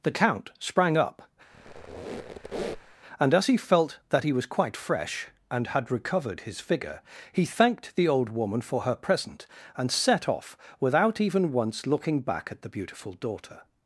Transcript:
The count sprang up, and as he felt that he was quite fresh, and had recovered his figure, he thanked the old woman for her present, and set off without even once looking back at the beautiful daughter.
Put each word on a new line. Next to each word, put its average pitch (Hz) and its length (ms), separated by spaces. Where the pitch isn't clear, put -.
The 143 80
count 156 460
sprang 175 400
up, - 320
and 139 160
as 190 140
he 254 100
felt 165 420
that 139 140
he 151 80
was 123 140
quite 147 300
fresh, - 520
and 123 180
had 131 240
recovered 123 500
his - 180
figure, 85 420
he 180 120
thanked - 520
the 175 120
old 131 220
woman 113 320
for 120 200
her 123 140
present, - 500
and 127 140
set - 380
off - 280
without 170 400
even 190 320
once 113 340
looking 147 360
back 85 300
at - 100
the 110 80
beautiful 98 460
daughter. - 480